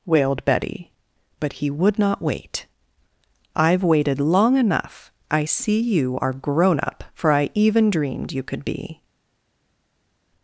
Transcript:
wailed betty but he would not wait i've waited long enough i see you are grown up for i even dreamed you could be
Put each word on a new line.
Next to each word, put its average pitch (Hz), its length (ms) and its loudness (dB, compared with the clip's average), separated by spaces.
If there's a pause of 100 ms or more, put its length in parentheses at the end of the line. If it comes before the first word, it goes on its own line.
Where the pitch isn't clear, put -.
wailed 139 400 2
betty - 460 -2 (480)
but 147 140 -4
he 147 160 -4
would 175 300 0
not 202 220 0
wait 110 440 -6 (880)
i've 170 280 2
waited 147 360 2
long 190 380 2
enough - 540 -2 (180)
i 156 160 0
see 214 360 -2
you 156 400 0
are 131 120 -2
grown 147 480 0
up - 240 -8 (100)
for 156 180 0
i 147 220 2
even 214 360 4
dreamed 147 420 -4
you 131 100 -4
could - 220 -8
be - 360 -8 (1400)